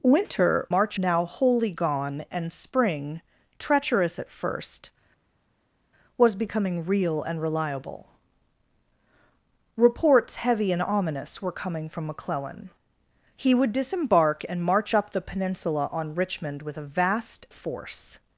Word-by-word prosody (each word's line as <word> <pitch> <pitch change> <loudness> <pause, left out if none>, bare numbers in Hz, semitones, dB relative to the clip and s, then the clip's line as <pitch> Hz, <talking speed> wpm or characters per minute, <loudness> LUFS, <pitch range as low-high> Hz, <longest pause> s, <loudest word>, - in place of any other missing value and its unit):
Winter 295 +11 +4
march 200 +3 +2
now 175 -2 +2
wholly 235 +2 +2
gone 145 -3 -2
and 165 -1 -4
spring, 165 - -1 0.4
treacherous 240 - +2
at - - -9
first, - - -6 1.2
was 235 -5 +6
becoming 195 -6 -2
real 175 -6 +1
and 165 -1 -4
reliable. 155 -4 -4 1.7
Reports 240 +3 +5
heavy 225 -5 +1
and 180 0 +1
ominous 180 -8 -2
were 185 -2 -3
coming 160 -5 -6
from 160 0 -7
McClellan. 155 +6 -7 0.6
He 260 -2 +4
would 255 -3 +3
disembark 245 - +2
and 175 -1 -4
march 205 +5 +2
up 210 -1 +2
the 190 - -2
peninsula 180 -6 -2
on 160 -2 -4
Richmond 165 -5 -3
with 150 0 -9
a - - -7
vast 180 +10 -1
force. - - -8
180 Hz, 120 wpm, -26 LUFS, 160-220 Hz, 1.7 s, was